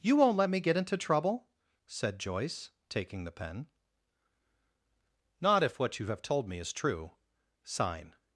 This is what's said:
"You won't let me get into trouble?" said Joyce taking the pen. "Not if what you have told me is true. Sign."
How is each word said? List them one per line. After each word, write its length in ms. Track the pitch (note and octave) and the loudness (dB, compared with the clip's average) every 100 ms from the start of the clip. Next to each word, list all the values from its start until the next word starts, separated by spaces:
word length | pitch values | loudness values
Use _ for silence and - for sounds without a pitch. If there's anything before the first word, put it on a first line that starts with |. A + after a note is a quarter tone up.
"You 120 | G3 | 4
won't 220 | D4 C4 G3 | 6 6 6
let 120 | G3 | 2
me 100 | F#3+ | 2
get 180 | F3+ E3 | 2 2
into 200 | F#3 F#3+ | 0 -4
trouble?" 500 | - D3+ F3+ A#3+ _ _ _ _ | 2 2 2 -2 _ _ _ _
said 320 | _ - A2 G2 | _ -4 -4 -2
Joyce 540 | G2 F#2 C3+ - - _ _ | -4 -4 -4 -6 -14 _ _
taking 340 | A2+ F#2 G2 | -4 -4 -8
the 80 | E2+ | -10
pen. 360 | - E2 F#2+ D3+ _ _ _ _ _ _ _ _ _ _ _ _ _ _ _ _ _ | -8 -8 -8 -12 _ _ _ _ _ _ _ _ _ _ _ _ _ _ _ _ _
"Not 220 | F#3 G3+ | 2 4
if 160 | C#3 - | 2 0
what 220 | B2 - | -4 -2
you 80 | G#2+ | -6
have 160 | G#2 | -6
told 260 | - C#3+ G#2 | -2 -2 -2
me 80 | F2+ | -8
is 160 | E2+ | -8
true. 380 | - D3+ E2+ D#2+ _ _ _ _ _ | -2 -2 -2 -8 _ _ _ _ _
Sign." 520 | - - G2 E2 E2 _ _ | -12 -2 -2 -2 -12 _ _